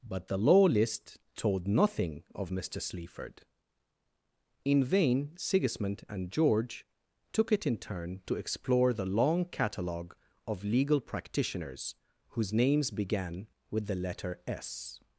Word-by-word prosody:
But 95 -6 -7
the 95 - -1
"Law 180 - +8
List" 110 - +2 0.2
told 95 -4 0
nothing 100 - +2
of 95 -2 -6
Mister 95 -2 -4
Sleaford. 85 -2 -8 1.2
In 140 -1 +4
vain 145 -3 +3
Sigismund 105 - 0
and 95 -3 -6
George 120 -6 +2 0.5
took 220 0 +2
it 210 - +3
in 130 -7 +1
turn 90 -1 -7
to - - 0
explore 125 0 +2
the 105 -5 -4
long 140 - +3
catalogue 90 - -4 0.3
of 100 -3 -4
legal 135 +7 +3
practitioners - - -4 0.4
whose 110 -3 -2
names 135 +5 +4
began 95 -2 -3 0.2
with 110 -1 -2
the 100 - -1
letter 90 0 -5
S. - - -6
110 Hz, 130 wpm, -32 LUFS, 95-135 Hz, 1.2 s, Law